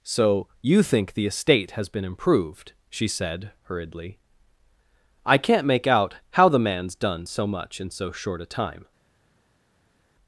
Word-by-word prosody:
"So 100 -3 +1
you 185 - +5
think 100 - 0
the 105 -2 -1
estate 105 - +3
has 105 -4 -7
been 105 -3 -6
improved?" 90 0 -1 0.2
she 110 - -3
said 95 +1 -5
hurriedly. 85 +1 -10 1.1
"I 135 - +8
can't 225 -1 +2
make 125 -3 +2
out 115 -8 +3 0.2
how 185 +1 +8
the 135 - +3
man's 90 -5 -2
done 90 -3 -4
so 100 +3 -4
much 100 -1 -7
in 95 - -9
so 95 +1 -7
short 90 0 -7
a 85 - -12
time. - - -7
100 Hz, 150 wpm, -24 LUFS, 90-115 Hz, 1.1 s, I